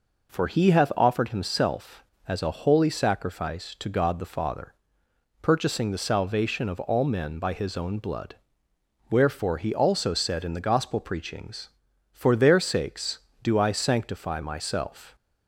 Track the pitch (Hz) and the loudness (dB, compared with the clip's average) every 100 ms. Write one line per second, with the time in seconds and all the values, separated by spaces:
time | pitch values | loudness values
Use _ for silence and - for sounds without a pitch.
0 | _ _ _ - 87 165 190 170 143 - | _ _ _ -2 0 4 6 6 4 4
1 | 120 - 120 107 87 - 113 67 - - | 2 2 -2 -2 -4 0 0 0 -10 -20
2 | _ _ - 92 82 - - 151 156 - | _ _ -6 -4 -4 -2 4 4 4 0
3 | 117 98 92 - 85 82 - - 107 101 | 0 0 -4 -6 -8 -8 -12 -10 -4 0
4 | 85 85 85 - 78 58 - _ _ _ | 0 0 -6 -4 -4 -6 -12 _ _ _
5 | _ _ _ _ - 160 160 - 110 95 | _ _ _ _ 2 2 2 -2 -2 -2
6 | - 107 95 107 110 - 113 87 - 113 | 0 0 2 0 -2 -2 -4 -4 -2 0
7 | 143 98 76 80 92 92 98 90 87 104 | 0 -2 -4 -4 -6 -4 -4 -4 -4 -4
8 | 98 62 - - _ _ _ _ _ _ | -6 -8 -10 -18 _ _ _ _ _ _
9 | _ 113 135 - 98 80 107 - 147 196 | _ 4 4 2 -4 -2 -2 2 2 2
10 | 101 85 - 85 85 85 107 123 - 110 | -2 -2 -2 -2 -4 -4 0 0 0 -6
11 | - 87 - 73 - - - _ _ _ | -4 -8 -8 -12 -14 -16 -18 _ _ _
12 | _ _ 131 120 135 180 - 98 69 - | _ _ 2 6 6 6 2 -4 -4 -8
13 | - - _ _ - 107 107 101 - 120 | -10 -10 _ _ 0 2 2 0 0 0
14 | - 90 - 78 76 76 - 85 - - | -2 -10 -6 -6 -6 -8 -6 -4 -6 -10
15 | - _ _ _ | -20 _ _ _